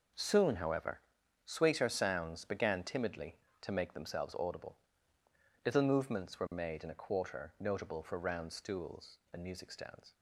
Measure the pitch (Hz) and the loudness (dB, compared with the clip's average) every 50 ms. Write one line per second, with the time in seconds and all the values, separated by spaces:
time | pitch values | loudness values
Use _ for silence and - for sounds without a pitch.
0 | _ _ _ - - - - 208 196 160 113 87 82 80 80 82 - - - - | _ _ _ -6 0 6 6 6 8 6 4 2 0 0 0 0 0 -4 -6 -6
1 | _ _ _ _ _ _ _ _ _ - - - 160 160 147 - 131 117 - - | _ _ _ _ _ _ _ _ _ -12 0 4 4 4 6 4 2 2 4 2
2 | 113 98 92 87 82 82 82 - - _ 104 98 117 107 98 90 87 - - 135 | 2 4 4 2 0 -2 -6 -10 -6 _ 0 2 4 4 4 2 -2 -2 -2 0
3 | 120 104 - 71 73 78 - _ _ _ _ _ - - 101 95 90 - - 76 | 0 -2 -2 -6 -10 -10 -10 _ _ _ _ _ -6 -2 0 0 0 -2 -4 -10
4 | 78 - - 80 73 71 - - 82 90 87 80 76 71 71 _ _ _ _ _ | -8 -6 -4 -4 -4 -4 -4 -4 -4 -4 -4 -6 -12 -14 -16 _ _ _ _ _
5 | _ _ _ _ _ _ _ _ _ _ _ _ _ 123 - 143 139 135 135 139 | _ _ _ _ _ _ _ _ _ _ _ _ _ 4 4 6 6 6 6 4
6 | 131 135 120 98 90 - - - 98 - 90 87 85 82 80 78 - 82 73 - | 4 2 -2 -2 -2 -6 -4 -4 -4 -4 -2 -4 -4 -4 -4 -6 -6 -8 -10 -10
7 | - - 104 95 90 - - 64 71 - _ _ 98 104 101 95 104 - 85 80 | -4 -2 0 0 0 -2 -6 -8 -10 -10 _ _ -2 0 0 0 -2 -4 -6 -6
8 | 78 - 101 87 85 90 87 85 82 80 - - _ - 98 92 80 - - - | -4 -4 -6 -2 0 0 -2 -2 -4 -6 -8 -8 _ -4 -4 -4 -4 -6 -8 -12
9 | - - - _ _ _ - 87 87 92 92 - - - - - - - - - | -14 -20 -20 _ _ _ -10 -8 -8 -8 -8 -8 -10 -14 -12 -12 -12 -12 -12 -16
10 | - - _ _ | -20 -20 _ _